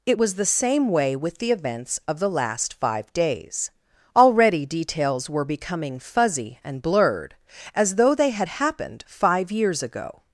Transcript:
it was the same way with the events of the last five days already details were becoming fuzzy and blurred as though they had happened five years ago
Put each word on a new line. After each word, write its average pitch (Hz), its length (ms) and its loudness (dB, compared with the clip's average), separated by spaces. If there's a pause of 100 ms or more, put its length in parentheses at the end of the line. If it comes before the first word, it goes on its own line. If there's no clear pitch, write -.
it 240 140 2
was 214 180 0
the 196 120 -2
same 262 440 0
way 139 260 2
with 160 220 -6
the 233 120 -4
events 127 560 -4
of 156 120 -4
the 196 100 -2
last 120 440 -4
five 110 400 -4
days - 580 -4 (440)
already 226 520 6
details 147 640 -2
were 147 160 -2
becoming 147 540 -6
fuzzy 147 640 -2
and 135 200 -10
blurred 160 520 0 (380)
as 196 220 0
though 247 200 6
they 285 160 2
had 202 180 -4
happened 269 600 -6
five 185 440 0
years 208 320 0
ago 113 400 -10 (100)